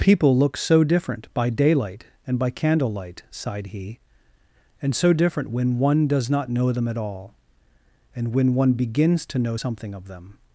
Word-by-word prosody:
"People 160 -10 +5
look 135 0 +2
so 160 -1 +5
different 150 -9 -1
by 120 0 0
daylight 120 - +1 0.2
and 125 -1 -2
by 125 0 0
candlelight," 125 - -2
sighed 100 -1 -8
he; 100 +3 -11 0.8
"and 140 -2 -1
so 175 +6 +4
different 165 -6 0
when 125 +1 -1
one 145 +4 +3
does 140 -4 0
not 140 -1 -1
know 125 +1 +1
them 120 -1 -2
at 115 0 -5
all, 100 -3 -8 0.8
and 120 -1 -4
when 130 -1 +3
one 130 -1 +4
begins 150 +8 +1
to 135 - -6
know 115 -2 -1
something 115 -3 -6
of 95 -1 -14
them." 95 +1 -17
125 Hz, 175 wpm, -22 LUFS, 110-145 Hz, 0.8 s, People